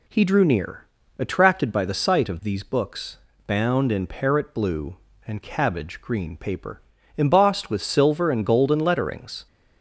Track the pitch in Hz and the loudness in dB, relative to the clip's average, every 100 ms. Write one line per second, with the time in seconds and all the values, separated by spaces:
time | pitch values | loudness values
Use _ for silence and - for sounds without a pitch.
0 | _ - 185 202 180 110 - - _ _ | _ 0 4 4 6 4 0 -12 _ _
1 | _ - 127 - 185 180 113 104 92 98 | _ -8 -4 4 4 4 -2 0 -2 -2
2 | - 180 120 85 107 98 - 127 98 - | 0 0 0 -4 -4 -6 -2 -4 -4 -8
3 | - - _ _ - 104 117 127 135 101 | -16 -18 _ _ -4 -2 0 0 0 -2
4 | 92 - 135 147 147 - 101 78 73 92 | -4 -4 0 0 -2 -2 -2 -2 -6 -12
5 | _ _ - 104 - - 135 82 80 - | _ _ -10 -10 -8 -2 -2 -2 -10 -14
6 | - 113 82 80 - 92 - - _ _ | -6 -4 -4 -8 -6 -6 -8 -16 _ _
7 | _ - 147 180 202 196 - 104 - - | _ -2 4 6 4 0 -4 -6 0 2
8 | 143 151 175 120 104 117 135 151 160 175 | 2 2 0 0 2 2 4 2 0 0
9 | 87 - - - - _ _ _ | -4 -8 -14 -18 -18 _ _ _